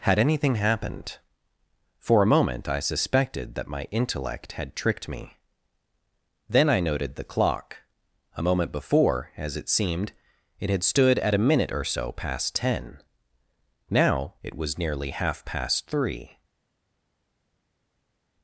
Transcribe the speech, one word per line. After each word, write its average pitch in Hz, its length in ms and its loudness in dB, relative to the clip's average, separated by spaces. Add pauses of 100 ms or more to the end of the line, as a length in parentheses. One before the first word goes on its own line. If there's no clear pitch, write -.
Had 95 160 4
anything 139 380 2
happened? 107 640 -2 (800)
For 110 240 4
a 107 100 6
moment 78 340 2
I 71 120 -2
suspected 69 720 -2
that - 140 -6
my 71 240 -6
intellect 67 640 -4
had 69 220 -8
tricked - 320 -2
me. 58 260 -10 (1160)
Then 139 200 4
I 117 100 4
noted 71 380 0
the - 120 -8
clock. 82 480 -2 (580)
A 87 60 -4
moment 87 320 2
before, 76 680 0
as 76 200 -6
it 73 120 -6
seemed, 92 440 -2 (480)
it 95 100 -2
had 95 140 0
stood 131 340 4
at 104 160 0
a 101 100 2
minute 127 280 4
or 71 100 -2
so 60 300 -4
past - 420 -6
ten; 113 440 -4 (920)
now 95 500 2
it - 140 -8
was 73 240 -4
nearly 71 320 -2
half 80 340 -4
past - 460 -4
three! 127 480 -4 (2000)